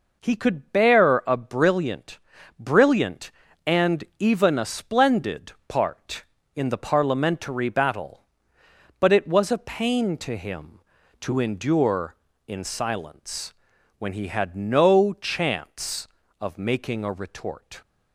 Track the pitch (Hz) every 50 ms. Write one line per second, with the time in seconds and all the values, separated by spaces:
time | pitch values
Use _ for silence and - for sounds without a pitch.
0 | _ _ _ _ - 233 240 - - 247 185 143 - _ - 196 214 233 240 226
1 | 190 147 131 120 _ - 127 127 117 _ - 123 151 180 185 185 170 123 95 67
2 | _ - - _ _ _ _ - - - _ - 117 120 143 196 262 285 285 202
3 | 131 95 80 - - - _ _ _ _ _ _ _ 156 170 175 175 175 170 151
4 | 143 _ _ _ 202 220 233 175 202 175 151 127 110 - - - - _ 220 240
5 | 269 277 254 202 139 107 82 71 - - - _ _ _ - 139 104 82 - _
6 | _ - - - _ _ _ _ _ _ _ 143 135 127 120 107 - - 156 147
7 | 143 139 131 131 147 165 170 151 - - 131 123 123 120 107 135 139 135 - 104
8 | 80 67 - _ _ _ _ _ _ _ _ _ _ _ _ _ _ _ _ _
9 | - 185 196 202 202 160 165 196 202 - 247 - _ - - - 220 240 247 247
10 | 233 202 165 - - - 120 98 87 101 92 80 76 78 - - _ _ _ _
11 | _ _ _ _ - - 123 131 123 110 107 92 101 135 160 160 135 110 98 92
12 | 85 82 _ _ _ _ _ _ _ - 104 95 92 - - - 120 117 113 98
13 | 80 76 69 69 _ - - - - - _ _ _ _ _ _ _ _ _ _
14 | 110 101 92 107 101 90 92 110 98 90 90 101 101 104 120 139 165 185 196 190
15 | 202 208 196 _ - - - - 175 151 107 82 - _ _ - - - - -
16 | - _ _ _ _ _ _ _ 107 95 82 - 95 110 127 131 - - 120 110
17 | 104 104 98 92 98 - _ - - 101 73 - _ _ - - _ _ _ _
18 | _ _